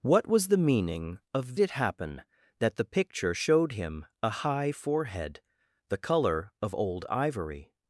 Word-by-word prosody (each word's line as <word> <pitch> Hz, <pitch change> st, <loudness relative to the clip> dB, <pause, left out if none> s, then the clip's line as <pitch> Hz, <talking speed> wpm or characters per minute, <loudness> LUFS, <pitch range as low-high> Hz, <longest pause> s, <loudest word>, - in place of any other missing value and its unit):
What 180 Hz, -, +6 dB
was 220 Hz, -3 st, +4 dB
the 200 Hz, 0 st, +6 dB
meaning 90 Hz, -, +1 dB
of 125 Hz, -2 st, -4 dB
it 205 Hz, -3 st, +5 dB
happen 90 Hz, -, -3 dB, 0.4 s
that -, -, +2 dB
the -, -, 0 dB
picture 190 Hz, -, -1 dB
showed 160 Hz, -2 st, +4 dB
him 80 Hz, -7 st, -7 dB, 0.2 s
a 115 Hz, -, +3 dB
high 140 Hz, +5 st, -1 dB
forehead, 135 Hz, -, -4 dB, 0.5 s
the 100 Hz, -, -1 dB
color 105 Hz, -, +1 dB
of 105 Hz, -, -2 dB
old 90 Hz, -3 st, -3 dB
ivory? 80 Hz, -, -3 dB
125 Hz, 150 wpm, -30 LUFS, -, 0.5 s, What